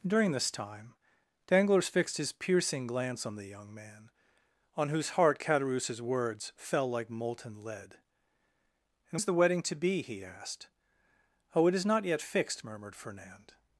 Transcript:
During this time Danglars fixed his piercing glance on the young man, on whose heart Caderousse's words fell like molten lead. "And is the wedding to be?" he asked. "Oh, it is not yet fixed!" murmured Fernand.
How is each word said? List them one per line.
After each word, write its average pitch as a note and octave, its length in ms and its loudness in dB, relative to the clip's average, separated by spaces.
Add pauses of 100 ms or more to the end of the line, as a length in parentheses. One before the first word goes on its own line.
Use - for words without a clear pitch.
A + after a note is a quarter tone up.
During G3+ 260 4
this C3 180 0
time G#2+ 460 -10 (520)
Danglars F#3+ 400 6
fixed - 300 0
his D3 140 -4
piercing F3 560 0
glance B2 380 -4
on A2 100 -4
the G2+ 100 -10
young G2+ 280 -14
man, G#2+ 360 -18 (680)
on D3 120 2
whose D#3 200 -2
heart D#3+ 280 6
Caderousse's C3 640 0
words A#2 540 -2
fell C#3 340 -2
like A#2 200 -4
molten A#2 520 -8
lead. G2+ 360 -12 (1120)
"And E3 100 -4
is E3 100 -2
the F#3+ 80 0
wedding F3 300 6
to - 120 -4
be?" E3+ 260 0
he G#2+ 220 -8
asked. F#2+ 460 -14 (840)
"Oh, E3 140 4
it F3+ 80 4
is F#3+ 100 -2
not G#3+ 200 0
yet E3+ 160 -2
fixed!" - 440 -2
murmured G#2 320 -12
Fernand. G2 600 -16 (240)